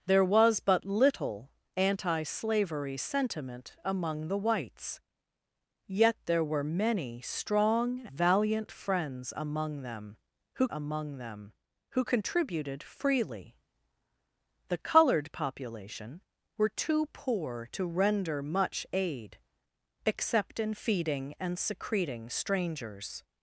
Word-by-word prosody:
There 190 0 +6
was 220 +3 +6
but 185 -2 +3
little 200 - +2 0.2
Anti 185 -4 +1
slavery 155 -9 -1
sentiment 145 - -3
among 160 -5 -2
the 200 +2 0
whites, 200 - -1 0.9
yet 225 +4 +5
there 170 -1 +3
were 150 -2 -1
many 165 - -1
strong 230 - +1
valiant 210 +6 +2
friends 145 -10 -3
among 155 -1 -3
them 110 -4 -9 0.4
who 260 - +3
among 150 -1 -5
them 105 -4 -10 0.4
who 255 0 +2
contributed 185 - -1
freely; 275 -5 -1 1.1
the - - -1
colored 255 - +6
population 120 - -7 0.3
were 215 -1 +3
too 310 +7 0
poor 155 - -4
to 190 - -2
render 180 -4 +1
much 185 +6 0
aid, 155 - -2 0.7
except 225 0 +1
in 215 -1 -1
feeding 155 - -1
and 180 -1 -3
secreting 165 - -1
strangers. 155 - -2
175 Hz, 105 wpm, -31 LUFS, 140-215 Hz, 1.1 s, There